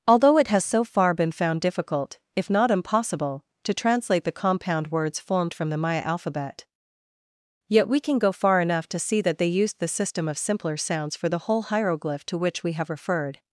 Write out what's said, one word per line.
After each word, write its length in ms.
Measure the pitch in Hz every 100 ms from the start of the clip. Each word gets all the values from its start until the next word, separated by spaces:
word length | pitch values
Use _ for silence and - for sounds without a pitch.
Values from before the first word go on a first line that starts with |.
| -
Although 320 | 233 277 311
it 80 | 262
has 180 | 208
so 180 | - 226
far 300 | 233 - 180
been 180 | 170 165
found 300 | - 170 160
difficult, 560 | 180 180 160 147 139 - _
if 140 | - -
not 220 | 196 240
impossible, 720 | 190 - 220 226 147 143 139 _ _
to 100 | -
translate 500 | 202 233 240 - 180
the 80 | 170
compound 580 | - 196 185 - 160 151
words 300 | 160 156 -
formed 340 | - 185 170
from 160 | - 156
the 80 | 151
Maya 240 | 165 160
alphabet, 640 | - 170 160 147 139 - - _ _ _ _ _ _ _ _ _ _
yet 180 | 220 202
we 120 | 285
can 180 | - 262
go 140 | 202
far 300 | - 196 185
enough 260 | 170 170 -
to 100 | -
see 220 | - 214
that 160 | 180 160
they 240 | 175 180
used 180 | 208 -
the 80 | 170
system 400 | - 196 - 160
of 120 | 147
simpler 360 | - 208 160
sounds 400 | 151 - 165 147
for 140 | - 170
the 160 | 165
whole 180 | - 220
hieroglyph 600 | 208 214 202 160 156 143
to 120 | - 170
which 260 | 175 -
we 100 | 170
have 160 | 165 160
referred. 520 | 151 - 175 143 131 _ _